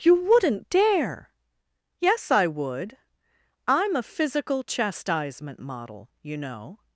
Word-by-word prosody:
"You 345 +1 +8
wouldn't 360 - +3
dare!" 395 -1 +2 0.7
"Yes 395 +6 +1
I 195 -4 +5
would 150 - -6 0.7
I'm 400 -3 +2
a 250 - -1
physical 285 -1 -2
chastisement 155 - -4
model, 120 -4 -12
you 150 0 -9
know. 140 - -11
205 Hz, 110 wpm, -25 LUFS, -, 0.7 s, You